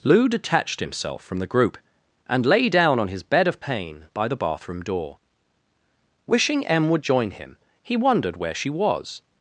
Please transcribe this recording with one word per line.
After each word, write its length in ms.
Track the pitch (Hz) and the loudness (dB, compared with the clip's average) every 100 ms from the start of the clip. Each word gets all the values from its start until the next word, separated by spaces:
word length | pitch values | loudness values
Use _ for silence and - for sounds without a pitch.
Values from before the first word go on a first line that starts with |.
Lou 240 | - 190 254 | 6 6 6
detached 520 | 226 - 165 - - | 0 0 0 0 -8
himself 420 | 80 - 76 67 | -8 -6 -8 -10
from 160 | - 92 | -8 -6
the 100 | 92 | 0
group 300 | 123 110 - _ _ _ _ - | 2 2 0 _ _ _ _ -4
and 160 | 127 | 0
lay 240 | 123 208 247 | 4 4 4
down 300 | 175 170 123 | 4 4 2
on 100 | 98 | 0
his 140 | 95 | -6
bed 240 | - 156 180 | 0 2 2
of 140 | - | -2
pain 460 | - 117 85 78 80 | -6 -6 -6 -12 -12
by 140 | 104 110 | -6 -4
the 100 | 135 | -2
bathroom 440 | 87 78 - 87 | -4 -4 -8 -8
door. 360 | 90 92 76 69 _ _ _ _ _ _ _ _ _ _ - | -6 -6 -6 -14 _ _ _ _ _ _ _ _ _ _ -2
Wishing 380 | 233 - 294 - | 0 2 -2 2
Em 220 | 165 156 | 2 4
would 140 | 165 | 0
join 300 | - 127 107 | 2 2 0
him, 260 | 92 67 67 _ _ | -6 -18 -18 _ _
he 140 | - 233 | -4 0
wondered 400 | 262 214 92 85 | 2 2 0 -4
where 180 | 85 | -6
she 140 | 82 135 | -4 -6
was. 520 | 156 202 82 - - _ _ | -2 -2 -2 -6 -16 _ _